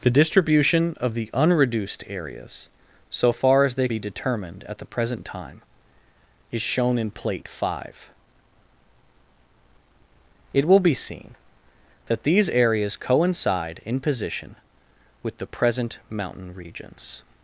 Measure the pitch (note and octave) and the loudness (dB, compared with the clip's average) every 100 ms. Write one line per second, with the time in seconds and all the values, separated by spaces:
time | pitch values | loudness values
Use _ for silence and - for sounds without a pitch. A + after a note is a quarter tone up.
0 | B2 B2 D#3+ - D#3 D3+ C#3+ E3 E3+ - | 4 4 4 4 4 4 4 2 0 -2
1 | B2 A2+ A2 A#2+ D#3+ E3+ C3 A2+ G2 - | -4 -2 -4 2 2 4 2 0 -4 -10
2 | - G2 D2+ A#1 B1 - - _ _ _ | -10 -8 -8 -12 -12 -14 -14 _ _ _
3 | _ - B2 - C3 C3+ C#3 B2 B2+ A2 | _ 2 2 4 4 4 4 2 -2 -2
4 | G#2 - - A2+ F2 F#2 - G#2 - - | -4 -6 -4 -4 -6 -10 -12 -12 -8 -2
5 | A#2 A2+ - F#2 D2 D2 _ _ _ _ | -2 -2 -6 -10 -12 -16 _ _ _ _
6 | _ _ _ _ _ A#2 - - B2 B2 | _ _ _ _ _ -6 -2 0 0 0
7 | A2 - A2+ F#2 - - F#2+ D#2+ - - | -2 -4 -4 -4 -8 -4 -4 -4 -10 -18
8 | - _ _ _ _ _ _ _ _ _ | -20 _ _ _ _ _ _ _ _ _
9 | _ _ _ _ _ _ _ _ _ _ | _ _ _ _ _ _ _ _ _ _
10 | _ _ _ _ _ C3 D3+ G3 F3+ C3 | _ _ _ _ _ 0 6 6 6 2
11 | - - - - _ _ _ _ _ _ | -4 -8 -14 -20 _ _ _ _ _ _
12 | _ A#2 C#3+ F#3+ F#3 B2 A#2+ A2 G#2 - | _ -2 2 2 4 4 4 2 -2 -4
13 | - C3 F3 F3 - F#2 E2 E2 A2 B2+ | 2 2 2 0 0 -2 -4 -8 -6 -2
14 | D3+ B2 F2+ - B1+ - _ _ _ _ | -2 -2 -4 -6 -10 -20 _ _ _ _
15 | _ _ A#2 - G2 - A#2+ A#2 A#2 - | _ _ -10 -8 -10 0 2 2 -4 -8
16 | _ G#2+ F#2+ - F#2 F#2 E2+ - - - | _ -6 -6 -8 -12 -12 -14 -14 -16 -14
17 | - - _ _ | -12 -12 _ _